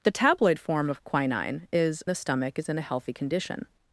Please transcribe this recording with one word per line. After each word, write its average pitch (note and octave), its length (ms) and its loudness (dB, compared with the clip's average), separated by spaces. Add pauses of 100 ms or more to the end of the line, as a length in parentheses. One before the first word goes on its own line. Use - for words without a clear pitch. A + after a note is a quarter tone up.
The G#3 80 4
tabloid A3 460 4
form D3+ 320 0
of C#3 140 -4
quinine C3+ 680 -2
is D#3+ 360 2
the F3+ 60 -2
stomach C3 440 -2
is D#3 100 -6
in D#3 100 -2
a D#3+ 60 -4
healthy B2+ 300 -4
condition. D3 520 -4 (260)